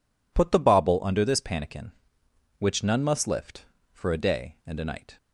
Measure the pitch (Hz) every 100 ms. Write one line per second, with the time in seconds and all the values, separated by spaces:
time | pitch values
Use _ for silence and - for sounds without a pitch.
0 | _ _ _ - 170 190 131 98 80 87
1 | 98 95 107 135 - 80 73 76 73 _
2 | _ _ _ _ _ _ 101 - 101 117
3 | 147 147 - 76 - - _ _ _ _
4 | 92 80 98 69 65 _ - 78 78 -
5 | - - _